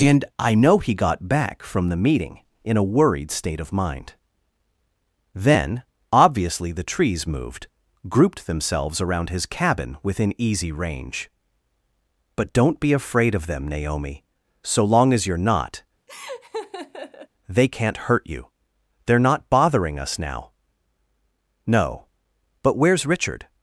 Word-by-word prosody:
And 140 0 +6
I 115 -2 +2
know 160 - +7
he 115 - -2
got - - -2
back - - -1
from 90 -1 -3
the 85 - -2
Meeting 85 - 0 0.2
in 115 +1 -1
a 105 - +3
worried 100 - +2
state 80 +2 -4
of 80 -2 -10
mind. 90 -9 -5 1.2
Then, 125 +2 +2 0.3
obviously, 85 0 +4
the 90 +1 -8
trees 85 -2 -1
moved 60 -6 -9 0.4
grouped - - +3
themselves 75 -1 -3
around 90 -2 -3
his 90 -1 -3
cabin 65 -4 -2
within 100 +1 -2
easy 105 -8 -2
range. 75 -5 -7 1.1
But - - -3
don't 130 +6 +3
be 145 -1 +2
afraid 120 -4 +1
of 80 - -4
them, 75 -4 -7
Naomi. 75 -1 -7 0.4
So - - +1
long 115 +5 +5
as 105 -5 +1
you're 90 -3 -2
not, 110 +6 -1 1.7
they 125 +7 +3
can't 110 -4 -4
hurt - - +2
you. - - -12 0.6
They're 120 0 +5
not 130 +1 +2
bothering 130 - +3
us 70 -1 -5
now." - - -8 1.2
"No. - - 0 0.6
But - - +3
where's 160 0 +3
Richard?" 175 +2 -2
95 Hz, 135 wpm, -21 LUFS, 80-120 Hz, 1.7 s, know